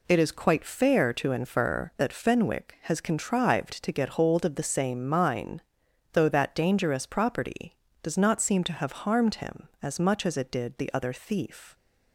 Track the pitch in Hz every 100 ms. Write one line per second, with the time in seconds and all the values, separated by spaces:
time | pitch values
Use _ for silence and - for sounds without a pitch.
0 | - 175 156 - - 160 - - 269 247
1 | 127 120 139 127 123 - 120 62 - -
2 | 139 - - 240 165 - - - - 165
3 | - 156 - 240 226 113 - - - 160
4 | 131 - 165 170 175 143 156 - 131 123
5 | 131 160 170 113 53 165 _ _ _ _
6 | _ - 156 147 135 - 165 196 170 135
7 | - - 233 - - - - _ _ _
8 | 165 185 208 214 - 190 175 156 139 -
9 | - 233 233 - - - - _ 143 -
10 | 180 208 185 147 127 131 120 131 147 135
11 | 123 - - 202 131 - - _ _ _
12 | _